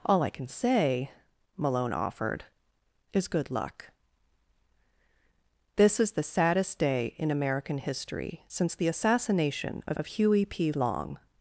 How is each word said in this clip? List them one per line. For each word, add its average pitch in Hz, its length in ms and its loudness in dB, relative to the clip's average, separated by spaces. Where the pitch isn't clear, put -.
"All 190 200 4
I 107 80 0
can 127 160 -8
say," 143 640 0
Malone 127 360 0
offered, 95 520 -4
"is 190 140 0
good 143 240 -2
luck. 95 400 -8
This 208 240 6
is 220 140 2
the 151 100 -2
saddest 175 560 0
day 131 380 0
in 156 120 -2
American 143 480 -2
history - 720 -8
since - 280 -2
the 165 120 -2
assassination 180 1000 0
of 151 120 -4
of - 120 -6
Huey 214 380 2
P. 165 260 -2
Long." 120 480 -2